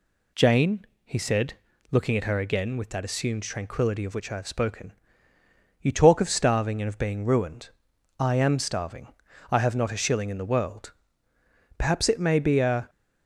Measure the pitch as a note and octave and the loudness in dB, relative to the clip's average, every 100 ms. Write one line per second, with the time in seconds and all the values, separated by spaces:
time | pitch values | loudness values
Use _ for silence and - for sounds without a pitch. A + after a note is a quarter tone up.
0 | _ _ _ - B2+ A#2+ E3 G#3 - _ | _ _ _ 4 4 6 2 -2 -8 _
1 | _ A2+ - G#2+ C3+ - _ _ _ B2+ | _ -6 0 -2 -2 -8 _ _ _ 0
2 | - A2+ A2 G2+ G2 G2+ G2+ B2+ A2 G#2+ | 2 -2 0 -2 0 -2 -2 -6 -6 -8
3 | G2 - B2 A2+ - A2 G2+ - A#2+ G#2+ | -6 -6 -4 -4 -6 -8 -8 -2 0 0
4 | G2 G#2+ - G2+ - - A2+ - - _ | -6 -8 -8 -10 -8 -2 -2 -2 -18 _
5 | _ _ _ _ _ _ _ _ C#3 - | _ _ _ _ _ _ _ _ -4 6
6 | D#3 E3 F3 - B2+ A2+ A2 G#2+ G#2 G#2 | 6 6 0 2 2 2 0 -2 -4 -4
7 | G#2+ G2+ G#2+ B2+ F2 D#2+ - _ _ _ | -4 -2 2 2 0 -8 -20 _ _ _
8 | _ - C3 B2+ C#3 C#3 - G2 E2+ F2 | _ -4 0 2 2 0 -2 -4 -6 -10
9 | - _ _ - - A#2+ A#2+ B2 A2 A2 | -18 _ _ -20 -2 0 2 0 -2 -2
10 | - A#2 G2+ G2 F#2+ B2+ F#2 G2+ - _ | 0 0 -2 -6 0 0 -2 -8 -20 _
11 | _ _ _ _ _ _ _ - C#3 F3 | _ _ _ _ _ _ _ -4 -2 2
12 | - A3 E3+ D#3 D3 C#3 B2+ A#2+ A#2 _ | 0 0 2 2 4 2 2 0 -4 _
13 | _ _ | _ _